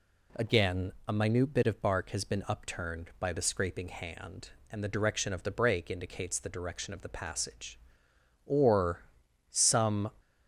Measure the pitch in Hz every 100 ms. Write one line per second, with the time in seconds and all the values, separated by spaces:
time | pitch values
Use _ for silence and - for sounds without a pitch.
0 | _ _ _ - 110 117 98 92 92 -
1 | - 107 107 120 139 123 117 101 104 95
2 | - 104 - 101 - 113 - - 85 82
3 | 82 - 90 87 - - 95 - 90 -
4 | 87 - 101 92 - - - 107 101 104
5 | 107 - 104 90 104 101 120 92 - 90
6 | - - 90 - 101 92 87 - - 95
7 | - - 80 80 - - - - - _
8 | _ _ _ _ - 143 131 104 87 85
9 | - _ _ _ _ - - 123 110 104
10 | 101 - _ _